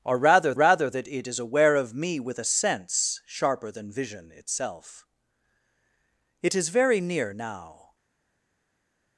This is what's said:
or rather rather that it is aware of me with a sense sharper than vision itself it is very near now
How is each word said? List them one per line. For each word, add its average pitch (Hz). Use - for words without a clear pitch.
or 127
rather 156
rather 156
that 123
it 127
is 123
aware 143
of 120
me 160
with 120
a 113
sense -
sharper 127
than 104
vision 104
itself 82
it 175
is 170
very 240
near 160
now 98